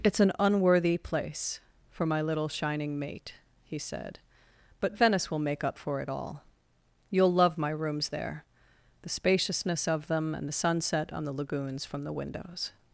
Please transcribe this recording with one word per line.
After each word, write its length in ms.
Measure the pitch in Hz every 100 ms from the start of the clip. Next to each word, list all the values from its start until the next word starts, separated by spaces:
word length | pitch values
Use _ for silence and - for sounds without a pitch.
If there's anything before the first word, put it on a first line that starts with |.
"It's 160 | 208 -
an 120 | 196 -
unworthy 580 | 202 202 185 180 170 170
place 640 | - 160 147 147 - - _ _ _
for 140 | -
my 160 | 160 156
little 260 | 156 156 151
shining 500 | - 151 151 147 143
mate," 380 | 143 - - - _ _
he 120 | _ 151
said, 420 | - - - - _ _ _ _ _ _
"but 180 | 196 208
Venice 320 | 233 190 -
will 100 | 156
make 240 | 151 147
up 140 | 143 -
for 240 | - 139
it 80 | 135
all. 340 | 139 120 147 _ _ _ _ _ _ _
You'll 240 | 185 185
love 240 | 180 175 165
my 120 | 151
rooms 400 | 156 156 151 -
there 360 | 151 - 156 _ _ _ _ _ _
the 60 | -
spaciousness 800 | - 185 185 - 170 180 170 -
of 200 | 160 151
them, 260 | 160 156
and 140 | 156 143
the 40 |
sunset 600 | - 170 170 - 156 156
on 120 | 160
the 80 | 147
lagoons 520 | 139 143 143 135 135
from 200 | - 143
the 80 | 147
windows. 600 | 147 139 - 180 175 - - _